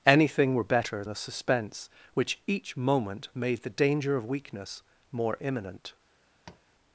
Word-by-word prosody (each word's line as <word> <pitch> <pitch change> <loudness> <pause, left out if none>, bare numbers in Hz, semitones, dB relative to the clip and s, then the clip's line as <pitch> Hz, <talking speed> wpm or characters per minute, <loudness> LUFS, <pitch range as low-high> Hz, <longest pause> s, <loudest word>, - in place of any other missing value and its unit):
Anything 140 -1 +7
were 115 - +2
better 110 -4 +1
the 105 - -7
suspense 110 +1 -2 0.2
which - - +1
each 200 -5 -2
moment 125 -7 0
made 125 -1 -1
the - - -6
danger 145 -1 +2
of 125 -5 -2
weakness 115 -7 -7 0.3
more 115 -2 -1
imminent. 125 -10 -6
125 Hz, 130 wpm, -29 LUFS, 110-140 Hz, 0.3 s, Anything